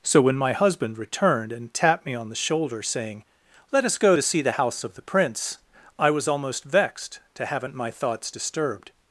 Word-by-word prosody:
So 155 - +7
when 130 0 +3
my 135 -1 +1
husband 185 - +1
returned 115 - +1
and 115 0 -11
tapped 165 0 +3
me 130 - -5
on 115 -2 -8
the 115 - -13
shoulder, 150 -6 -1
saying, 110 -1 -4 0.5
"Let 275 -2 +4
us 235 - +2
go 195 -5 +6
to 145 - +2
see 160 +2 +3
the 140 - +1
house 120 -1 -1
of - - -9
the - - -17
Prince," 190 - 0 0.4
I 150 -1 +5
was 150 0 -1
almost 140 -3 -2
vexed 200 - 0 0.2
to - - -5
haven't - - -5
my - - -5
thoughts - - -4
disturbed. - - -4
140 Hz, 205 wpm, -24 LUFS, 115-175 Hz, 0.5 s, So